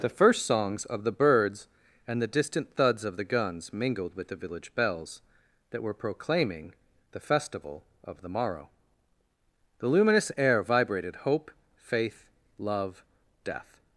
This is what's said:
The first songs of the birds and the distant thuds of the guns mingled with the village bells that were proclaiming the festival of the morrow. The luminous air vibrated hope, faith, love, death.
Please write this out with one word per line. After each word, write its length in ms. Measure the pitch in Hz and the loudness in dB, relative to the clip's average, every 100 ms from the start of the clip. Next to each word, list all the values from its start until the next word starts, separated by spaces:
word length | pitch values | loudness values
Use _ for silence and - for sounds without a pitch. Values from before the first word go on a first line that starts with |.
The 80 | 120 | -4
first 380 | - 214 240 - | 4 4 6 0
songs 360 | 113 95 104 | 0 0 -6
of 180 | - 113 | -6 -4
the 80 | 110 | -4
birds 580 | 95 147 123 101 101 - _ _ _ - | 4 6 6 4 -2 -20 _ _ _ -6
and 140 | 120 | -4
the 40 | 113 | 0
distant 480 | 147 143 165 - | 0 -2 -4 -4
thuds 300 | - 131 110 | 2 2 2
of 140 | 107 90 | -4 -6
the 80 | |
guns 480 | 98 123 101 85 - | -2 0 0 -6 -10
mingled 420 | 104 127 107 87 | -4 -2 -2 -4
with 140 | 92 87 | -8 -10
the 80 | 92 | -10
village 400 | 90 85 - - | -8 -10 -8 -2
bells 460 | 113 85 78 - _ _ _ _ _ | -2 -2 -10 -16 _ _ _ _ _
that 100 | 117 | -8
were 140 | 113 - | -6 -6
proclaiming 800 | 110 95 - 170 123 82 82 - _ _ _ | -6 -6 -2 0 0 -4 -14 -20 _ _ _
the 60 | 98 | -16
festival 640 | - 147 - 90 73 76 _ _ | 0 0 0 -12 -10 -14 _ _
of 180 | - 82 | -16 -12
the 80 | 90 | -8
morrow. 400 | 101 120 80 71 _ _ _ _ _ _ _ _ _ _ _ | -4 -4 -4 -12 _ _ _ _ _ _ _ _ _ _ _
The 80 | 123 | 2
luminous 440 | 170 214 214 - - | 4 6 4 2 0
air 240 | 135 117 | 4 4
vibrated 540 | 98 120 117 98 87 - | 4 2 2 -2 -4 -6
hope, 340 | 139 156 - _ _ _ | 0 0 -2 _ _ _
faith, 500 | - 117 113 - _ _ _ - | -4 -2 -2 -6 _ _ _ -8
love, 440 | 104 104 98 92 _ _ _ _ | -4 -4 -4 -10 _ _ _ _
death. 360 | - 76 - _ _ | -10 -10 -12 _ _